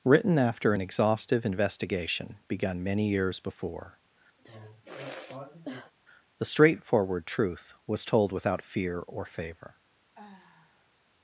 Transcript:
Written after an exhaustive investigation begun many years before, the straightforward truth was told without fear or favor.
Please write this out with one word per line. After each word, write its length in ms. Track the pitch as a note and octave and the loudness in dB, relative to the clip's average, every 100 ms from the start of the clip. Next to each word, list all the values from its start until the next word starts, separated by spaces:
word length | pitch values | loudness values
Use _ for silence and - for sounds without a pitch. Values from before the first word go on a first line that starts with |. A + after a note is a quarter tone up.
Written 360 | B2+ D3 G#3 D#3+ | 8 6 6 4
after 340 | A#2+ A2+ A2+ | 2 2 0
an 80 | G#2 | 0
exhaustive 640 | F#2 - A2 G2 - A#2+ | 0 2 2 2 0 0
investigation 920 | A2+ F#2+ G2+ - - F#2+ E2+ - - G2+ _ | 0 0 -2 -2 -4 -4 -2 -4 -6 -16 _
begun 340 | G2 G2 F2+ | -4 -2 -2
many 280 | F#2 G2+ G#2+ | -2 0 2
years 320 | G2 F#2+ F2+ | 2 0 -4
before, 580 | F#2+ - F2 E2+ - - _ _ _ _ - A2+ G#2+ A2 - - - - - C3+ C#3 E3 D3+ B2+ - _ _ - _ _ | -10 -8 -8 -8 -14 -20 _ _ _ _ -20 -20 -20 -20 -18 -14 -12 -12 -14 -14 -14 -14 -14 -14 -16 _ _ -20 _ _
the 60 | |
straightforward 840 | - - D3+ G3 - A#2 F#2+ F2+ - | -2 6 6 6 2 2 2 -2 -4
truth 480 | - A#2 E2+ - - | -2 -2 -2 -16 -18
was 200 | - G#2+ | -4 -4
told 260 | - A#2 G2+ | 2 4 4
without 320 | F#2 G#2+ F2+ | 0 -2 -2
fear 380 | - A2 F2+ F2 | -4 -4 -2 -4
or 240 | - G#2+ | -8 -10
favor. 500 | F#2 - E2 E2 - _ _ _ _ - G#3 F#3 - E3+ _ _ _ _ _ _ | -10 -10 -10 -12 -20 _ _ _ _ -20 -20 -20 -20 _ _ _ _ _ _ _